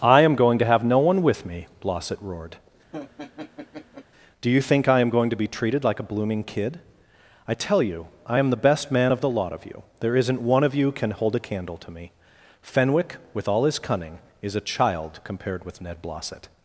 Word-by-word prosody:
"I 130 +4 +9
am 155 -1 +6
going 120 -2 +5
to 120 - +3
have 115 0 +4
no 125 +2 +4
one 180 +7 +4
with 155 - +1
me," 85 -2 -11
Blossett - - -5
roared. 85 -4 -12 1.9
"Do 120 - 0
you 135 +2 +5
think 135 0 +2
I 130 -1 +6
am 120 -1 +3
going 120 0 +2
to 115 - -2
be 110 -1 -2
treated 120 +5 -2
like - - 0
a - - -10
blooming 105 +1 -3
kid? - - -6 0.7
I - - -2
tell - - +1
you, 85 0 -7 0.2
I 120 - +1
am 135 -1 +3
the 125 - -2
best 145 +1 +4
man 125 0 +3
of 130 -1 0
the 140 - +1
lot 115 -3 -2
of - - -12
you. - - -16 0.2
There 115 +2 -1
isn't 130 -1 +1
one 130 +3 +3
of 145 -1 +2
you 140 -1 +2
can 130 -6 -4
hold 110 +1 -2
a 120 - 0
candle 90 -6 -9
to - - -17
me. 85 +1 -16 0.5
Fenwick, 155 +7 +1 0.2
with 105 -2 -6
all 110 +6 +2
his 150 -1 +1
cunning, 85 -2 -6 0.2
is 100 0 -7
a 105 - -1
child 80 -5 -2
compared 95 -2 -8
with 90 +1 -14
Ned 85 -1 -12
Blossett. 80 -2 -10
120 Hz, 215 wpm, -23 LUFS, 100-130 Hz, 1.9 s, I